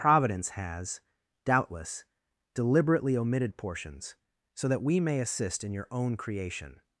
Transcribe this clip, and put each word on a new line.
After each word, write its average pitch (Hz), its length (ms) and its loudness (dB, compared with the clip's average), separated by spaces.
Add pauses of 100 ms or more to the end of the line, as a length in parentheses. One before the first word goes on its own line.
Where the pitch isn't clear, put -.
Providence 131 480 4
has, 90 500 -8 (460)
doubtless, 127 600 0 (500)
deliberately 139 600 4
omitted 120 400 0
portions 82 600 -10 (400)
so - 120 -4
that 131 140 2
we 156 180 2
may 151 200 0
assist - 440 -2
in 104 80 -6
your 101 200 -6
own 123 260 -2
creation. 92 640 -8 (200)